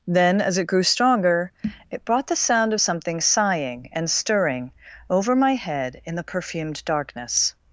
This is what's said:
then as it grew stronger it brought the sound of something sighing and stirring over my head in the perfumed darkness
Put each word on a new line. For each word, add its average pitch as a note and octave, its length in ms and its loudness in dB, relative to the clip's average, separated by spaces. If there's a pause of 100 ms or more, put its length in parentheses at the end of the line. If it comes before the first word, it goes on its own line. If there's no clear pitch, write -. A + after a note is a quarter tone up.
then F3+ 340 4
as F#3 160 0
it F#3 80 0
grew F#3 180 2
stronger F3+ 680 2 (400)
it - 140 -10
brought B3+ 220 0
the F4 80 0
sound A3+ 380 2
of G#3+ 80 -2
something E3+ 400 -2
sighing D#3 720 0
and E3 180 -4
stirring C#3+ 600 0 (380)
over G3 260 2
my C4+ 200 4
head C#3 500 -6
in E3 100 -8
the E3+ 80 -6
perfumed D#3+ 640 -6
darkness C#3 680 -2 (200)